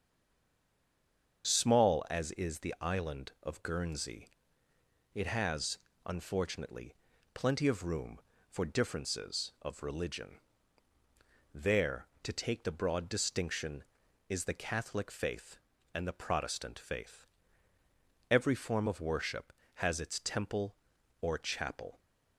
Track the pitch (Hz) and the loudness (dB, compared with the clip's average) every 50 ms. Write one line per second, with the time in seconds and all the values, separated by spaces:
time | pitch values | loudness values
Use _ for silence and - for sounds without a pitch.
0 | _ _ _ _ _ _ _ _ _ _ _ _ _ _ _ _ _ _ _ _ | _ _ _ _ _ _ _ _ _ _ _ _ _ _ _ _ _ _ _ _
1 | _ _ _ _ _ _ _ _ - - - - - 120 117 120 113 101 82 73 | _ _ _ _ _ _ _ _ -2 2 2 4 6 6 8 8 8 8 6 4
2 | - - 82 85 82 78 - - 95 82 76 - - 85 - - - 82 92 95 | 2 0 -2 -2 -2 -2 -4 -2 -2 -2 -2 -4 -6 -6 -6 -2 -2 0 0 0
3 | 85 78 71 67 65 - - _ - - - - _ - 82 87 87 82 78 73 | -2 -4 -6 -8 -10 -12 -16 _ -6 -6 -6 -6 _ -2 -2 0 0 -2 -2 -4
4 | - 64 57 53 - - _ _ _ _ _ _ _ _ _ _ _ _ _ _ | -6 -8 -8 -12 -16 -20 _ _ _ _ _ _ _ _ _ _ _ _ _ _
5 | _ _ _ 104 95 85 110 113 107 87 78 76 - - - - _ _ _ _ | _ _ _ -4 -2 0 0 0 2 2 0 0 -2 -4 -6 -8 _ _ _ _
6 | _ - 92 85 - - 98 95 90 80 - - 78 - 60 62 60 64 - _ | _ -4 -4 -4 -4 0 0 0 0 0 -2 -8 -8 -8 -8 -12 -12 -14 -16 _
7 | _ _ _ _ _ _ _ - - 127 139 - 147 139 123 92 87 85 85 76 | _ _ _ _ _ _ _ 0 0 0 2 4 2 2 2 2 0 -2 -2 -2
8 | 62 58 57 - _ _ _ _ _ _ - - 92 76 - 123 123 - - 80 | -2 -6 -10 -14 _ _ _ _ _ _ -4 -2 -2 0 2 2 2 2 0 -6
9 | 71 - - 58 50 50 - - - - _ _ - 73 73 - 71 71 71 80 | -4 -4 -4 -6 -6 -6 -6 -6 -6 -6 _ _ -8 -8 -6 -4 -6 -4 -2 -2
10 | 90 82 - - 55 50 50 - _ _ _ _ _ _ _ _ _ _ _ _ | -2 -4 -4 -6 -10 -10 -14 -20 _ _ _ _ _ _ _ _ _ _ _ _
11 | _ _ _ _ _ _ _ _ _ _ - 76 73 98 107 104 87 71 65 62 | _ _ _ _ _ _ _ _ _ _ -12 0 4 6 6 6 6 4 0 -4
12 | - _ _ _ - - 104 - - - 120 - - - 80 80 98 87 82 87 | -10 _ _ _ -8 -6 -6 -2 0 0 -2 0 -2 -4 -2 0 0 2 2 2
13 | 85 90 110 101 - - - - 87 82 - - - 78 73 69 - _ _ _ | 0 -2 -2 0 0 0 0 0 -2 0 -2 -4 -4 -4 -6 -8 -12 _ _ _
14 | _ _ _ _ _ _ 95 92 - - 85 - - - 113 113 - - - 101 | _ _ _ _ _ _ -4 -2 -2 -4 -4 -4 -4 -4 -2 -2 -2 -2 -2 -4
15 | 101 - - - - 71 60 57 - - - - _ _ _ _ _ _ - 87 | -4 -4 -4 -2 0 0 0 -2 -10 -20 -20 -20 _ _ _ _ _ _ -6 -4
16 | 90 90 - _ - - 90 76 - - - - - 62 60 - - - - 58 | -4 -4 -4 _ 0 2 2 2 2 0 -4 -6 -6 -10 -10 -14 -6 -6 -6 -6
17 | 57 - - - - _ _ _ _ _ _ _ _ _ _ _ _ _ _ _ | -6 -10 -18 -20 -20 _ _ _ _ _ _ _ _ _ _ _ _ _ _ _
18 | _ _ _ _ _ _ 117 123 - 143 131 - - - 117 107 107 107 92 - | _ _ _ _ _ _ 6 6 8 4 2 2 0 0 0 2 2 2 -2 -2
19 | 85 78 80 76 - - - - - _ - _ _ _ _ - - 90 82 80 | -2 0 0 0 0 -4 -6 -6 -10 _ -20 _ _ _ _ 0 2 2 2 0
20 | 80 - - - _ - - 110 104 - - 104 101 98 - _ _ _ _ _ | -4 -6 -6 -6 _ -2 -2 -2 -2 0 -2 -2 -2 -2 -6 _ _ _ _ _
21 | _ _ _ _ - 85 80 - - - - - - 65 - - - - - _ | _ _ _ _ 0 0 0 0 -2 -4 -4 -2 -4 -6 -4 -8 -12 -14 -14 _
22 | _ _ _ _ _ _ _ | _ _ _ _ _ _ _